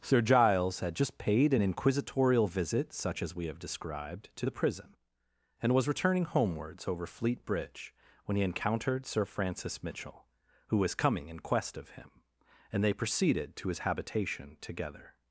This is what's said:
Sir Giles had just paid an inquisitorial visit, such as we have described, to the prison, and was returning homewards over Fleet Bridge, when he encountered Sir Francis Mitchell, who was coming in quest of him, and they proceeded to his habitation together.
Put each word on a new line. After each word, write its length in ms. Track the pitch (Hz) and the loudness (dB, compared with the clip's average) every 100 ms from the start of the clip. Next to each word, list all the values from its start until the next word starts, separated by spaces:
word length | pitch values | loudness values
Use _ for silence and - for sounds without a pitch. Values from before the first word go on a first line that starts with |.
Sir 200 | - 131 | 4 4
Giles 560 | 113 127 117 95 92 - | 6 6 8 6 2 0
had 160 | 90 | -4
just 240 | 82 139 _ | 0 -2 _
paid 340 | - 110 147 | 2 4 4
an 80 | 127 | 4
inquisitorial 880 | 98 - 135 135 - 135 131 123 104 | 2 2 2 0 -2 2 4 4 2
visit, 460 | 90 85 117 156 | 0 0 -2 -2
such 280 | - - - | -6 -6 -4
as 140 | 85 87 | -6 -4
we 120 | 82 | -6
have 120 | 82 | -8
described, 720 | 87 - 82 73 73 98 - - | -10 -8 -8 -8 -8 -12 -14 -6
to 100 | |
the 80 | 120 | -6
prison, 420 | - 151 92 - _ _ _ _ _ _ _ | 0 -2 -2 -14 _ _ _ _ _ _ _
and 140 | 117 | 2
was 140 | 127 127 | 2 2
returning 380 | 143 185 185 | 0 2 2
homewards 640 | 175 156 107 80 78 87 - | 0 0 0 -2 -8 -8 -4
over 200 | 87 87 | -4 -6
Fleet 360 | - 117 123 | -2 -2 -2
Bridge, 500 | - 92 80 - - _ _ _ | -2 -2 -4 -12 -16 _ _ _
when 120 | - 101 | -4 0
he 60 | |
encountered 640 | 95 - 107 113 131 131 131 | 0 0 -2 0 -2 -4 -2
Sir 180 | 110 | -2
Francis 580 | 98 - 95 87 - - | -2 -2 -2 -2 -8 -8
Mitchell, 440 | 85 - - - _ _ _ _ _ | -8 -8 -14 -16 _ _ _ _ _
who 100 | 107 | 2
was 160 | 92 | 2
coming 360 | - 147 95 73 | 2 0 0 -4
in 100 | 82 | -12
quest 380 | - 117 - - | -2 -2 -2 -12
of 140 | - | -14
him, 320 | - - _ _ _ _ _ _ | -18 -20 _ _ _ _ _ _
and 120 | 104 | 0
they 100 | 104 | 0
proceeded 640 | 98 110 - 185 92 73 | 0 -4 0 2 2 -4
to 140 | - 95 | -6 -4
his 100 | 85 | -2
habitation 800 | 95 80 - 113 95 - 73 78 | -2 -2 -2 -4 -4 -6 -12 -14
together. 560 | - 85 78 73 - _ _ | -12 -8 -8 -10 -20 _ _